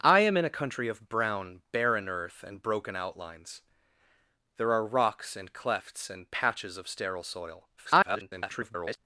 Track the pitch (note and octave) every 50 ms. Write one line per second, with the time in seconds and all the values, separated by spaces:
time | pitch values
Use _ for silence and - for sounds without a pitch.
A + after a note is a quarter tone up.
0 | - D3+ F3+ G3 G#3+ G#3+ G3 F3 E3+ D#3 - - D3 C3 - - A#2+ A2+ G#2+ -
1 | A2 _ A2 A2+ A2+ A2 G#2 G2 F#2+ F2+ F#2 F2+ _ _ - A#2 A#2 A#2+ A2+ G#2+
2 | G2 F#2+ F#2 F2+ F2 E2+ - - - F#2 G2+ F#2+ - A2 G#2+ G#2+ - G#2 G2 F#2
3 | F#2 F#2 - F#2 F2 E2 E2 E2 E2+ - - - _ _ _ _ _ _ _ _
4 | _ _ _ _ _ _ _ _ _ _ _ - A2+ A#2 A2+ A2+ A2 G#2+ A#2+ C3
5 | A#2+ G#2+ - - - - - G2+ F#2+ F#2 - - - B2 A2 F#2+ - - - -
6 | - - F#2+ F#2 F2+ _ - - - B2 A2+ - - G2 F2 F#2+ F2+ - - -
7 | G#2+ F#2+ F#2 F2+ E2+ - - F#2 F2 E2 D#2+ F2 _ _ _ - - - - F3
8 | G3 - - - G2 - F#2+ F#2 - - - - A#2+ - - F2 E2+ D#2+ - _
9 | _